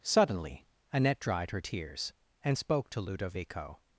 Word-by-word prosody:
Suddenly, 80 - +4 0.3
Annette 135 0 +5
dried 85 0 0
her 95 - -3
tears, 80 -3 -4 0.3
and 140 -2 +3
spoke 145 -2 +1
to 115 - -3
Ludovico. 95 -2 -6
95 Hz, 135 wpm, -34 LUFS, 85-135 Hz, 0.3 s, Annette